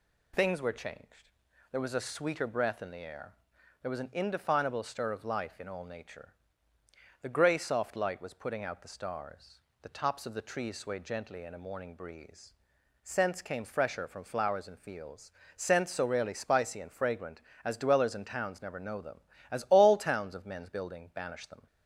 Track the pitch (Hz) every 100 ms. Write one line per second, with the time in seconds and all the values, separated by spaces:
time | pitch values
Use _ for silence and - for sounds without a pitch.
0 | _ _ _ - 190 170 127 - - 82
1 | - - _ _ _ _ _ 131 131 123
2 | - - 151 151 127 117 120 107 92 87
3 | 82 73 92 _ _ _ - _ 127 127
4 | 127 156 202 190 - 147 139 123 107 -
5 | 113 101 110 110 87 - 92 92 90 85
6 | 80 - - _ _ _ _ _ _ -
7 | - _ 131 123 175 165 - 127 104 110
8 | 101 92 92 - 127 110 98 87 - -
9 | 98 85 71 - - - _ _ - -
10 | 143 139 127 110 - - 117 101 - 98
11 | 87 113 107 92 85 87 92 95 87 85
12 | 87 82 73 - - _ _ _ _ _
13 | - - 180 175 - 131 107 - 131 -
14 | 82 101 90 113 104 101 92 85 - 90
15 | 78 73 - _ - - - 180 180 -
16 | 127 123 107 98 - 131 117 107 85 -
17 | 123 113 85 80 - - 117 113 135 139
18 | 120 104 101 127 104 92 98 90 98 104
19 | 80 - _ - - 123 - 190 208 208
20 | 165 117 98 90 98 90 87 101 90 85
21 | 87 - 90 82 - - _ _